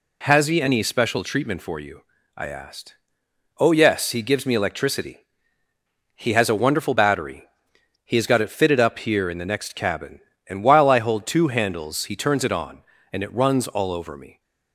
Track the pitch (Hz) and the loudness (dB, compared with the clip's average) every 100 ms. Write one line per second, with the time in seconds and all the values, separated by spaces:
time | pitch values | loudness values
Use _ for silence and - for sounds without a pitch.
0 | _ _ - 143 147 165 135 123 101 - | _ _ 4 4 4 0 2 0 0 0
1 | 113 110 90 139 117 87 - 78 71 69 | -2 -2 -4 -6 -4 -8 -6 -10 -10 -18
2 | _ _ _ - 76 69 69 - - _ | _ _ _ -12 -10 -10 -14 -18 -20 _
3 | _ _ _ _ _ _ 156 156 156 87 | _ _ _ _ _ _ 2 6 4 4
4 | - 120 110 135 131 117 98 - 139 - | -4 -6 -2 -2 0 0 -2 -2 -4 -4
5 | - - _ _ _ _ _ _ _ _ | -8 -14 _ _ _ _ _ _ _ _
6 | _ _ 120 110 117 104 123 151 - 113 | _ _ 2 2 4 4 2 2 0 2
7 | 104 95 71 - _ _ _ _ _ _ | 4 2 -4 -12 _ _ _ _ _ _
8 | _ 117 107 117 107 - 156 135 113 - | _ -2 2 0 0 0 2 4 2 0
9 | - 104 92 85 87 104 - - 98 80 | -2 -2 -2 -6 -6 -6 -8 -6 -4 -4
10 | 73 76 _ _ - 95 110 151 139 127 | -10 -18 _ _ -12 -2 4 6 6 4
11 | 113 110 - 165 160 120 101 85 78 78 | 2 -4 -2 0 0 0 -2 -4 -8 -10
12 | - 101 147 139 120 92 71 67 _ _ | -8 -4 -2 0 -2 -4 -6 -16 _ _
13 | _ 98 101 104 135 135 113 101 95 87 | _ -8 -6 0 2 2 -2 -4 -4 -4
14 | 85 71 67 _ _ _ _ | -8 -16 -18 _ _ _ _